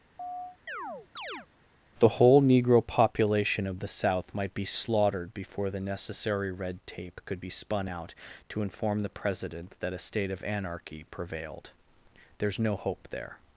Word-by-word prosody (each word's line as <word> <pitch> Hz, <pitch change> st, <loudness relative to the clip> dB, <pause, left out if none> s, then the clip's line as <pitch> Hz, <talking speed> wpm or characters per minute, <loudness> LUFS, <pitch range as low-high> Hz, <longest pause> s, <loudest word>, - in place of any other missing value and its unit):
The -, -, +9 dB
whole 130 Hz, +4 st, +8 dB
negro 125 Hz, -3 st, +6 dB
population 105 Hz, -2 st, +2 dB
of 95 Hz, -1 st, -6 dB
the -, -, -6 dB
South 90 Hz, -1 st, +1 dB
might 100 Hz, -2 st, -5 dB
be 100 Hz, -, -5 dB
slaughtered 100 Hz, -4 st, +2 dB
before 100 Hz, 0 st, -5 dB
the 100 Hz, -1 st, -6 dB
necessary 100 Hz, +1 st, -1 dB
red 90 Hz, 0 st, -8 dB
tape 90 Hz, 0 st, -10 dB
could 95 Hz, -2 st, -7 dB
be 95 Hz, +1 st, -10 dB
spun 100 Hz, +1 st, -2 dB
out 85 Hz, -3 st, -9 dB, 0.3 s
to 105 Hz, -, -4 dB
inform 105 Hz, +1 st, -2 dB
the 100 Hz, -, -5 dB
President 85 Hz, +3 st, -5 dB
that 90 Hz, -, -4 dB
a 90 Hz, -, -7 dB
state 100 Hz, +2 st, 0 dB
of 95 Hz, 0 st, -7 dB
anarchy 85 Hz, -6 st, -6 dB
prevailed. 80 Hz, -2 st, -9 dB, 0.7 s
There's 105 Hz, 0 st, -1 dB
no 110 Hz, -3 st, 0 dB
hope -, -, -6 dB
there." -, -, -10 dB
100 Hz, 145 wpm, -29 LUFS, 90-105 Hz, 0.7 s, The